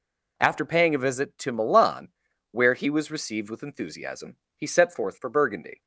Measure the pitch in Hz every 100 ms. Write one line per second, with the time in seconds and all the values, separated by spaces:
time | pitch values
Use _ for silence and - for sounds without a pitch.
0 | _ _ _ _ 143 160 143 165 170 147
1 | 131 123 143 _ 139 113 113 208 139 65
2 | 76 _ _ _ _ 107 123 123 135 151
3 | 147 156 - 107 104 113 147 135 87 78
4 | 67 67 78 - _ _ 147 - 175 -
5 | 98 - 127 147 139 95 62 -